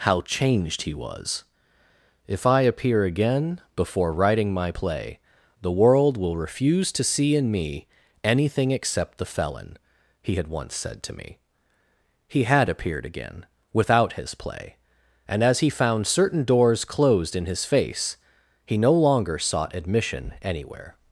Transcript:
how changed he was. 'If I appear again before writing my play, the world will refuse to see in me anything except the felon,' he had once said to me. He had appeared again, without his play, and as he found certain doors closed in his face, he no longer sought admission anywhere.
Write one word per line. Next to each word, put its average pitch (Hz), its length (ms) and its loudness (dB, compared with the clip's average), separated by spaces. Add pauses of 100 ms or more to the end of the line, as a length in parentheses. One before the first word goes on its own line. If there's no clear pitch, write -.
how 95 200 2
changed 107 600 -2
he 78 140 -6
was. - 480 -10 (800)
'If 101 220 -2
I 131 140 4
appear 117 420 2
again 123 580 0 (140)
before 90 360 -2
writing 101 400 2
my 90 200 -2
play, 76 500 -6 (420)
the 90 120 -2
world 127 440 4
will 85 200 -2
refuse 151 560 -2
to - 100 -2
see 147 320 0
in 135 160 0
me 80 340 -4 (380)
anything 131 480 2
except - 460 -4
the - 80 -4
felon,' 60 500 -6 (460)
he 101 140 -2
had 85 120 -2
once 78 260 -8
said - 300 -10
to - 100 -10
me. 50 260 -14 (920)
He 135 160 0
had 127 240 2
appeared 73 360 -6
again, 60 400 -12 (280)
without 110 400 4
his - 220 -10
play, - 420 -12 (500)
and 107 160 2
as 123 160 4
he 151 100 4
found 113 380 0
certain 175 380 2
doors 120 400 4
closed 113 520 2
in 87 100 -2
his 90 200 -4
face, - 520 -2 (500)
he 110 100 0
no 120 160 4
longer 131 460 4
sought 80 340 -2
admission 85 680 -2
anywhere. - 540 -8 (140)